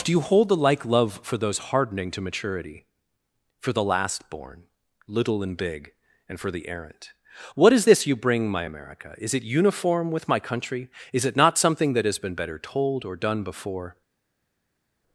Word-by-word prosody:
Do 165 Hz, -, 0 dB
you 175 Hz, -1 st, +4 dB
hold 210 Hz, +4 st, +4 dB
the 195 Hz, -, +5 dB
like 140 Hz, -3 st, +2 dB
love 115 Hz, -3 st, +1 dB
for -, -, -5 dB
those 105 Hz, -3 st, -3 dB
hardening 100 Hz, -9 st, -1 dB
to 100 Hz, -, -7 dB
maturity? 90 Hz, -4 st, -7 dB, 0.7 s
for 130 Hz, -, -3 dB
the 110 Hz, -2 st, 0 dB
last 95 Hz, -1 st, -1 dB
born? 85 Hz, -, -15 dB, 0.4 s
little 110 Hz, -1 st, -1 dB
and 95 Hz, -2 st, -7 dB
big? 80 Hz, -6 st, -7 dB, 0.3 s
and -, -, -12 dB
for -, -, -5 dB
the -, -, -9 dB
errant? 85 Hz, -3 st, -12 dB, 0.4 s
What 230 Hz, -, +8 dB
is 230 Hz, -4 st, +4 dB
this 210 Hz, -6 st, +8 dB
you 140 Hz, -2 st, +1 dB
bring 115 Hz, -2 st, 0 dB
my 90 Hz, -3 st, -3 dB
America? 75 Hz, -4 st, -14 dB
Is 110 Hz, +4 st, -4 dB
it 130 Hz, -3 st, -1 dB
uniform 170 Hz, -, +1 dB
with 160 Hz, 0 st, -5 dB
my -, -, +2 dB
country? 125 Hz, +1 st, -7 dB, 0.2 s
Is 130 Hz, 0 st, +1 dB
it 135 Hz, -, -2 dB
not 165 Hz, +3 st, +6 dB
something 160 Hz, -4 st, +3 dB
that 120 Hz, -, +1 dB
has 105 Hz, -1 st, 0 dB
been 95 Hz, -3 st, -8 dB
better 80 Hz, -1 st, -7 dB
told 135 Hz, +2 st, -3 dB
or 90 Hz, -, -8 dB
done 110 Hz, +3 st, -3 dB
before? 90 Hz, -2 st, -9 dB
115 Hz, 185 wpm, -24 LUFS, 95-140 Hz, 0.7 s, What